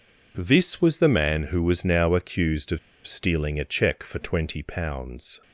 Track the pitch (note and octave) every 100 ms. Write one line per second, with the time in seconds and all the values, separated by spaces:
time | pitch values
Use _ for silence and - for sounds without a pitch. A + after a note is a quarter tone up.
0 | _ _ _ - F2+ D#3 - - E3+ D#3
1 | D#3+ G2 D2+ D#2 C#2+ F2+ E2+ F2 F#2 E2+
2 | E2+ F2 - - D#2+ D#2 - E2 _ _
3 | - - F#2 E2 D2+ D2+ C#2+ - G2 -
4 | - - - F2 D#2 D2+ - - E2 C2+
5 | B1+ B1 - - _